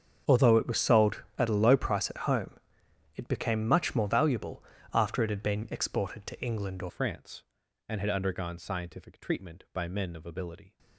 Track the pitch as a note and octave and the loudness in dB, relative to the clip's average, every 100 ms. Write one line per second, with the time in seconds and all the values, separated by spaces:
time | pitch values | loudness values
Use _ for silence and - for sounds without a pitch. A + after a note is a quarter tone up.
0 | _ _ - B2 B2 A2+ - A#2 - A2+ | _ _ 2 6 8 6 4 -4 4 6
1 | G#2+ - - - A#2 G#2 A2 C3+ - G2+ | 6 0 -14 -4 0 4 6 4 2 -2
2 | - - - B2+ F#2+ - _ _ _ _ | -4 -6 -2 -2 -2 -14 _ _ _ _
3 | _ - B2 A2+ - A2 A2 E3 - A#2+ | _ -12 -6 -4 0 0 2 2 2 -2
4 | G#2 A#2 D#3 A#2+ F2 - - - - A#2+ | 2 2 2 0 -4 -10 -16 -20 -2 0
5 | G#2+ - G#2+ G2+ G#2+ G#2 G#2+ - - A#2 | 0 0 -2 0 -2 -2 -4 -6 -4 -2
6 | G2 A2 - - B2 A2+ G2 F#2 F#2 - | -4 -6 -12 -8 -4 -2 -4 -6 -8 -4
7 | B2+ E2+ - - _ _ _ _ - G#2+ | -4 -4 -14 -20 _ _ _ _ -8 -4
8 | G#2 F#2+ F#2+ F#2 F2 E2+ - F#2 F2 F#2 | -2 0 -2 -2 -6 -6 -6 -6 -6 -12
9 | F#2+ - - E3+ F2+ E2 - F#2 F2 F#2+ | -16 -18 -6 -6 -6 -16 -8 -6 -4 -4
10 | F#2 E2 E2 E2+ F2+ E2 F2+ _ _ | -4 -6 -8 -8 -8 -10 -20 _ _